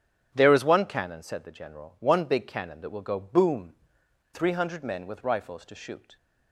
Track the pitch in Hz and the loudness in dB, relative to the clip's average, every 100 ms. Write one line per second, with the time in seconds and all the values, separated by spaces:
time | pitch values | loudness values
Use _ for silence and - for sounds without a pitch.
0 | _ _ _ 131 139 139 139 175 196 131 | _ _ _ 6 8 8 6 2 2 -6
1 | 90 82 - 90 82 80 80 76 78 _ | -6 -12 -10 -12 -12 -18 -16 -16 -18 _
2 | 123 175 147 131 - 113 90 78 82 104 | 2 2 4 -2 -2 -10 -10 -12 -12 -10
3 | 98 101 98 143 185 127 85 _ _ _ | -6 -6 0 2 2 0 -8 _ _ _
4 | _ _ _ - 170 175 175 170 135 90 | _ _ _ -4 -2 -2 -4 -6 -8 -8
5 | 90 107 127 110 - 90 - 107 - 110 | -8 -8 -4 -4 -6 -16 -16 -18 -14 -16
6 | _ - _ _ _ | _ -20 _ _ _